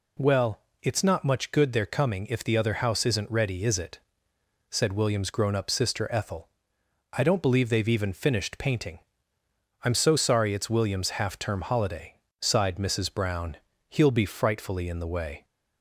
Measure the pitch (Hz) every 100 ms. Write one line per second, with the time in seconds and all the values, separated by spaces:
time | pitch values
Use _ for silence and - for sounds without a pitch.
0 | _ - 139 135 120 101 _ _ 139 -
1 | 190 180 139 127 - - 147 117 101 -
2 | 139 95 104 117 - 110 110 101 123 107
3 | 127 107 101 113 104 92 113 110 82 -
4 | _ _ _ _ _ _ _ - 110 98
5 | 107 104 95 - 104 101 - - 123 -
6 | 107 117 - 82 - _ _ _ _ _
7 | _ - 135 190 143 127 120 113 107 113
8 | 101 90 151 110 - - 143 120 - 82
9 | _ _ _ _ _ _ _ _ 123 117
10 | 156 156 - 117 107 101 - 113 110 98
11 | 92 - 101 - - 98 90 123 98 82
12 | - _ _ _ - 117 98 90 98 -
13 | 92 - 92 87 85 71 _ _ _ -
14 | 151 117 101 - 113 107 - 92 87 85
15 | 85 87 78 73 _ _ _ _